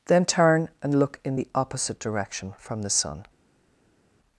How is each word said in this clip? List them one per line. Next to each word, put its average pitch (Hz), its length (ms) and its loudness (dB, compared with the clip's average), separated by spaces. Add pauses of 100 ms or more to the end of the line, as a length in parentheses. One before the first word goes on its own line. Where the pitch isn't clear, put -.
Then 180 180 4
turn 165 440 4 (120)
and 143 180 2
look 139 240 0
in 135 120 -4
the 135 200 -4
opposite 131 460 -4
direction 98 580 -6
from 110 240 -8
the 101 80 -6
sun. 78 340 -4 (1160)